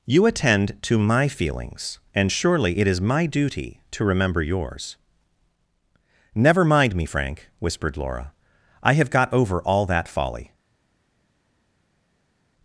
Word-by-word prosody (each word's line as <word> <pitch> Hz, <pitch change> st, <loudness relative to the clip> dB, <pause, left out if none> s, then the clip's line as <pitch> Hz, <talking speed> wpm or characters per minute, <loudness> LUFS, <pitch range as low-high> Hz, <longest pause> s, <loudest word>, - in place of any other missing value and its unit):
You 170 Hz, -, +5 dB
attend 105 Hz, -, +2 dB
to 115 Hz, -, +1 dB
my 115 Hz, +6 st, +3 dB
feelings, 70 Hz, -, -6 dB, 0.2 s
and 100 Hz, -1 st, +2 dB
surely 105 Hz, -, +1 dB
it 105 Hz, -, +2 dB
is 95 Hz, -2 st, +1 dB
my 130 Hz, -, +1 dB
duty 140 Hz, -, -4 dB
to -, -, -4 dB
remember 95 Hz, -3 st, +1 dB
yours." 80 Hz, -3 st, -6 dB, 1.4 s
"Never 165 Hz, -, +5 dB
mind 145 Hz, -9 st, +4 dB
me, 80 Hz, -3 st, -3 dB
Frank!" 70 Hz, 0 st, -6 dB
whispered -, -, -4 dB
Laura. 65 Hz, -1 st, -8 dB, 0.5 s
"I 125 Hz, -, +4 dB
have 155 Hz, -3 st, +3 dB
got 130 Hz, -1 st, +2 dB
over 110 Hz, -9 st, +1 dB
all 100 Hz, +2 st, +1 dB
that 90 Hz, -3 st, -1 dB
folly. -, -, -6 dB
100 Hz, 130 wpm, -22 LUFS, 85-130 Hz, 1.4 s, You